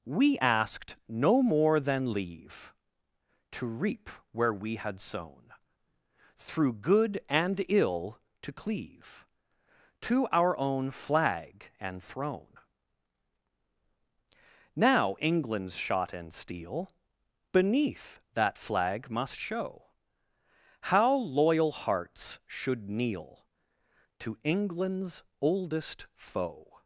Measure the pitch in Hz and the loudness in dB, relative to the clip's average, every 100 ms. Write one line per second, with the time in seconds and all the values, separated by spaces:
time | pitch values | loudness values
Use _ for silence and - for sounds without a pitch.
0 | - 151 285 277 127 110 110 - - - | -4 2 4 4 4 4 0 -4 -14 -18
1 | - 113 147 254 247 151 156 156 135 135 | -8 0 4 4 4 4 4 4 2 0
2 | 127 101 90 82 - - - _ _ _ | 0 -2 -4 -10 -16 -20 -20 _ _ _
3 | _ _ _ _ _ - 120 113 196 - | _ _ _ _ _ -8 -6 -2 -2 -2
4 | - - _ 113 117 104 107 113 107 95 | -12 -20 _ 0 0 2 -4 -4 -6 -6
5 | - 98 82 65 - - _ _ _ _ | -8 -8 -10 -16 -20 -20 _ _ _ _
6 | _ _ _ _ - - 143 110 120 202 | _ _ _ _ -8 2 2 2 4 4
7 | 220 202 - 147 180 196 190 202 117 87 | 4 -2 0 0 2 -2 2 4 4 0
8 | 92 - _ _ - - - 202 82 - | -4 -10 _ _ -14 -10 -6 -6 -8 -16
9 | - - _ _ _ _ _ _ _ _ | -20 -20 _ _ _ _ _ _ _ _
10 | - 254 269 170 180 - 139 135 135 - | 0 2 4 4 4 2 0 0 -4 -6
11 | - 151 147 85 78 98 - _ 98 92 | 0 2 4 0 -8 -20 -20 _ -8 -8
12 | - 127 147 101 - - _ _ _ _ | -10 -6 -6 -6 -12 -20 _ _ _ _
13 | _ _ _ _ _ _ _ _ _ _ | _ _ _ _ _ _ _ _ _ _
14 | _ _ _ _ _ _ _ - 254 247 | _ _ _ _ _ _ _ 2 4 4
15 | 101 98 156 170 127 107 92 - - 98 | 2 0 0 0 0 -4 -4 -8 -2 -2
16 | 87 87 82 - - 87 85 135 190 _ | -2 -6 -10 -12 -10 -10 -8 -8 -8 _
17 | _ _ _ _ _ 185 190 254 285 - | _ _ _ _ _ 4 4 2 0 -4
18 | - - _ - 104 - - 101 90 104 | -14 -20 _ 2 2 0 -2 0 0 -2
19 | 131 113 135 - - 233 190 - _ _ | -4 -4 -4 -8 -8 -6 -6 -12 _ _
20 | _ _ _ _ _ _ _ _ - 190 | _ _ _ _ _ _ _ _ 2 4
21 | 240 277 208 131 160 160 160 - - 95 | 4 2 0 2 4 4 0 -2 0 0
22 | 87 - - - _ - - 120 101 107 | -2 -12 -14 -14 _ -6 -4 -4 -4 -2
23 | 120 92 71 - _ _ _ _ _ _ | -2 -2 -8 -20 _ _ _ _ _ _
24 | _ _ 113 113 151 185 208 175 190 190 | _ _ -10 -4 -2 0 -2 -2 -4 -4
25 | 185 - _ _ 147 190 180 156 - - | -6 -10 _ _ 0 0 -2 -6 -6 -12
26 | - _ - 98 87 73 - - | -16 _ -8 -4 -4 -6 -20 -20